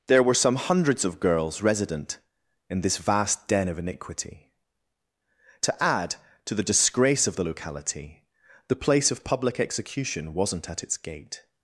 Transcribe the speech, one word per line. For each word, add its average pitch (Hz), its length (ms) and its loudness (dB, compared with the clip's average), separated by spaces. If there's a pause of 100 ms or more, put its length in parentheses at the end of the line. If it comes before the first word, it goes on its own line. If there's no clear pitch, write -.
There 131 160 8
were 127 100 6
some 123 240 4
hundreds 147 480 2
of 87 160 -2
girls 82 420 2
resident 101 560 -2 (520)
in 92 120 -2
this 95 160 0
vast 104 500 0
den 98 200 0
of 82 100 -6
iniquity. - 760 -10 (1080)
To - 220 -2
add 110 320 0 (300)
to 113 100 -4
the 104 80 0
disgrace 131 640 2
of 98 80 -4
the 95 80 -2
locality, 76 840 -8 (420)
the 131 80 0
place 143 360 2
of 123 120 -6
public 127 360 -2
execution 107 720 -6
wasn't 90 360 -2
at 85 140 -8
its - 140 -6
gate. - 480 -14 (180)